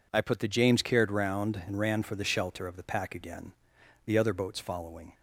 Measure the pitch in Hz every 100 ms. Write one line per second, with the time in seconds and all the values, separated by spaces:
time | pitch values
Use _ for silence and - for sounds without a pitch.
0 | _ 110 - 120 110 117 123 120 - 123
1 | 104 101 98 98 104 101 87 101 107 107
2 | 107 101 101 - 92 - 92 90 - 107
3 | 92 90 85 82 85 _ _ _ - _
4 | - 107 110 90 95 - - 90 82 82
5 | 78 _